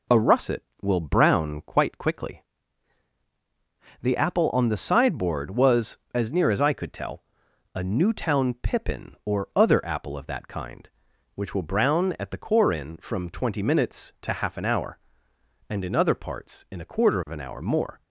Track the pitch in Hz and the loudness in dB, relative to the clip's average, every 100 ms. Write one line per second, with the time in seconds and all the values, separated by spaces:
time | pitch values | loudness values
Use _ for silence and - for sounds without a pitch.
0 | _ 117 117 247 - 73 _ _ 101 92 | _ 4 6 2 2 -6 _ _ 0 0
1 | 76 107 156 113 76 76 - - 147 _ | 2 4 6 4 0 -6 0 0 0 _
2 | 156 - - - _ _ _ _ _ _ | -4 -4 -10 -10 _ _ _ _ _ _
3 | _ _ _ _ _ _ _ _ - - | _ _ _ _ _ _ _ _ -20 -4
4 | 120 127 160 - 165 123 120 107 - 190 | -2 0 0 2 2 2 2 0 2 4
5 | 254 143 90 73 73 107 135 120 113 - | 4 2 -2 -2 -4 2 4 4 0 -10
6 | _ 123 113 160 147 101 143 - 78 - | _ -2 0 2 2 2 0 -2 -8 -8
7 | 55 73 _ _ _ _ _ 92 92 110 | -10 -10 _ _ _ _ _ -6 -2 2
8 | 202 220 - 143 131 120 - 233 - 64 | 2 0 0 2 0 0 -2 0 -2 -6
9 | 50 - - 101 98 - 214 117 - 78 | -10 -10 -2 -2 0 2 4 4 2 -6
10 | - 71 69 65 - - 60 50 - _ | -6 -8 -6 -10 -8 -8 -8 -12 -20 _
11 | _ _ _ - 101 98 80 98 127 160 | _ _ _ -8 -4 -4 -2 0 2 2
12 | 190 - 98 - - 226 170 80 71 80 | 0 -4 -6 -8 0 2 4 2 -4 -12
13 | - 104 87 - 120 107 107 160 127 - | -6 -4 -4 -4 -4 -2 0 2 0 -4
14 | - _ - 104 87 - 101 113 - - | -10 _ -6 -4 -4 -2 -2 -2 -2 -12
15 | _ _ _ _ _ _ _ 104 90 120 | _ _ _ _ _ _ _ -6 -2 0
16 | 175 - - 62 - - - 90 - - | 0 -2 -4 -10 -10 -14 -12 -12 -8 2
17 | 233 104 76 78 67 62 87 151 - - | 2 2 -2 -6 -6 -6 -2 -2 -2 -8
18 | _ | _